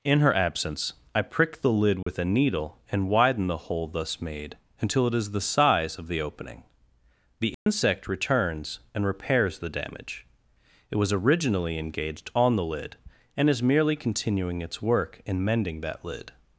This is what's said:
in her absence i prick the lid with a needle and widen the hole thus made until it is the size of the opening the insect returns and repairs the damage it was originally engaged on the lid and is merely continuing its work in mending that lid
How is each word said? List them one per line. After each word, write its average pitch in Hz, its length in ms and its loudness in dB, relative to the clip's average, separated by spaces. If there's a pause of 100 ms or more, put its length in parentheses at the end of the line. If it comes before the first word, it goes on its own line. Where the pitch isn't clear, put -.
in 143 180 4
her 147 120 6
absence 82 600 -2 (200)
i 107 60 4
prick 160 400 0
the 127 120 2
lid 104 280 4
with 90 180 -6
a 87 60 -2
needle 92 540 0 (120)
and 98 200 0
widen 110 380 4
the 85 200 -4
hole 82 180 -2
thus 82 360 -6
made 76 340 -8 (240)
until 123 260 2
it 117 80 2
is 107 180 0
the 101 100 -2
size 98 560 2
of 80 100 -10
the 82 140 -2
opening - 420 -10 (760)
the 113 100 0
insect - 580 0
returns 90 720 -2 (140)
and 104 100 -2
repairs 101 540 0
the 85 120 -6
damage - 560 -10 (640)
it - 60 -4
was 101 160 2
originally 101 640 2
engaged 78 560 -6
on 123 220 4
the 92 80 0
lid 78 320 -6 (400)
and 147 140 2
is 120 120 2
merely 151 340 4
continuing 95 680 -2
its - 200 -8
work 107 440 0
in 95 180 -2
mending 98 380 0
that 78 200 -6
lid 71 300 -10 (260)